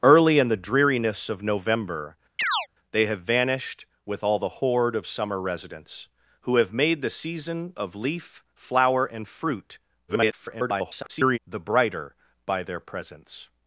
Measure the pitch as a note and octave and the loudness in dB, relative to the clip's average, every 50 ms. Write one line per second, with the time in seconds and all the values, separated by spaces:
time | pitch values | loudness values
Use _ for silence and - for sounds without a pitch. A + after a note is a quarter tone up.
0 | - C3 D3 E3 E3 D#3+ D#3 D3 C3 A#2 A2+ F#2+ F2+ G2+ B2 C3+ C#3+ C#3+ C3+ A#2+ | 10 10 8 10 8 6 6 4 4 4 0 -2 -2 -2 2 2 2 2 2 0
1 | A2+ A2 G2+ - - - G#2+ F2+ G2+ G#2+ G#2 G2+ F2+ A2 A2+ A#2 G#2+ F2 E2+ D#2 | 0 -2 -2 -4 -6 -8 -8 -4 -2 -2 -2 0 0 0 0 0 0 -6 -6 -8
2 | D2+ D2+ D#2 _ _ _ _ - - - - G#5+ E5+ _ _ _ _ _ - A2 | -8 -10 -16 _ _ _ _ -2 -2 0 0 -2 -4 _ _ _ _ _ 0 2
3 | A2 G#2 G#2+ F#2 F2 G#2 A#2 B2 B2 C3 C3 C3 - - - - - _ _ _ | 2 2 0 -6 -2 0 2 2 2 2 0 -4 -6 -12 -14 -14 -20 _ _ _
4 | _ G#2 G2+ F#2+ G#2 G#2 G#2+ G2 F#2+ F#2 - - C#3 C3 B2 B2 A#2+ A#2+ A2+ G#2+ | _ -6 -6 -2 0 0 0 0 0 -4 -4 -2 0 2 2 2 2 2 0 -2
5 | F#2 - - - A2 G#2 G2+ F#2+ F#2 F#2 F2+ E2 - E2+ E2+ D#2+ D#2+ - - - | -6 -6 -6 -6 -4 -4 -4 -4 -2 -4 -4 -6 -8 -14 -16 -16 -16 -18 -18 -18
6 | - _ _ _ _ _ _ _ _ B2 B2 A#2+ A2+ F#2 G#2+ A#2+ D3 E3 E3 D3+ | -20 _ _ _ _ _ _ _ _ 2 4 4 4 2 2 0 2 2 2 0
7 | C3 A2+ - - - D#3+ E3+ E3 C#3+ E3+ E3 E3 E3+ F3 F3+ - G#2 F#2 F#2 G2+ | -2 -6 -6 -6 -8 -8 -8 -8 -6 -6 -6 -6 -8 -10 -8 -8 -8 -8 -8 -6
8 | A2+ C#3+ E3 F3+ - - - - _ _ _ _ - - B2 B2+ C3 C3 C3 B2+ | -6 -4 -6 -6 -12 -16 -20 -20 _ _ _ _ -12 0 2 4 4 4 4 2
9 | C3 - A#2 A2+ G#2+ - - - - D#3+ C3 F#2+ - _ - - _ _ _ _ | 0 -2 -4 -10 -10 -12 -12 -6 -4 -4 -4 -4 -8 _ -20 -20 _ _ _ _
10 | _ _ F#2 A#3 A3+ A2 - - - - - A2+ B2 A#2+ G#2 G2 F#2+ - - - | _ _ 0 2 2 0 0 -4 -14 -14 -6 -6 -2 -2 0 -2 -2 -4 -6 -12
11 | - - - - C3+ C3 B2 A2+ _ - A2+ G2+ E2 F2+ G#2+ B2 B2 G#2+ F2+ E2 | -12 -10 -2 0 2 2 2 0 _ -8 -10 -10 -4 2 4 4 4 2 0 -6
12 | D2 C#2 _ _ _ _ _ _ _ - G2 F#2 F2+ F2 F2+ E2+ _ - - F#2 | -10 -12 _ _ _ _ _ _ _ -4 -4 -4 -4 -6 -8 -10 _ -10 -10 -10
13 | E2+ - E2+ D#2 _ - - - - _ _ _ _ | -10 -12 -18 -20 _ -20 -18 -18 -20 _ _ _ _